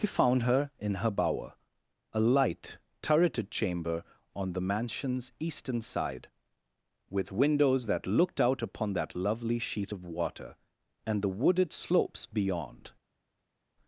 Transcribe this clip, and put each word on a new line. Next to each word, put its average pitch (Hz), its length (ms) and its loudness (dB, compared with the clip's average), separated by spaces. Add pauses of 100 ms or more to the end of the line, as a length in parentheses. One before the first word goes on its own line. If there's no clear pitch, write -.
He 202 60 0
found 127 360 2
her 131 360 2
in 104 160 -2
her 107 160 0
bower, 82 420 -2 (580)
a 110 80 0
light, 117 600 0 (240)
turreted 156 480 2
chamber 85 520 -2 (320)
on 95 180 -2
the 90 80 -2
mansion's 117 840 -2
eastern 135 400 -2
side, 71 480 -4 (800)
with 95 240 -2
windows 135 560 2
that 90 180 0
looked 123 340 2
out 131 220 2
upon 104 320 -2
that 87 220 -2
lovely 113 420 0
sheet 104 380 -4
of 92 120 -8
water 82 520 -4 (500)
and 107 160 0
the 101 60 2
wooded 156 440 0
slopes - 540 0
beyond. 85 640 -2 (960)